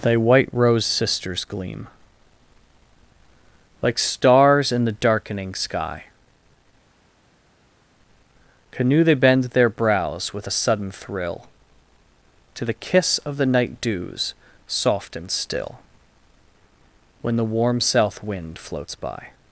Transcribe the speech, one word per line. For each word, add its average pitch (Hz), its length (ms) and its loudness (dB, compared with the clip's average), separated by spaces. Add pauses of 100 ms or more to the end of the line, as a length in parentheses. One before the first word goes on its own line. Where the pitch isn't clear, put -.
Thy 117 160 2
white 123 340 4
rose 120 340 2
sisters - 600 -4
gleam 104 420 -10 (2000)
Like 123 160 0
stars 139 720 4
in 123 140 2
the 113 60 0
darkening 104 640 -2
sky; 80 500 -6 (2750)
canoe 135 320 2
They 160 100 6
bend 131 380 4
their 123 160 4
brows 95 640 -2
with 101 160 -10
a 104 40 -6
sudden 104 400 -2
thrill 90 540 -8 (1080)
To 123 100 -6
the 113 80 -2
kiss - 520 0
of 143 120 -8
the 139 80 0
night 127 360 0
dews 92 520 -4 (340)
soft - 480 -2
and 87 160 -10
still, - 500 -6 (1400)
When 117 160 -2
the 117 80 0
warm 117 340 0
south 110 440 0
wind 90 340 -8
floats - 380 -10
by. - 380 -12 (180)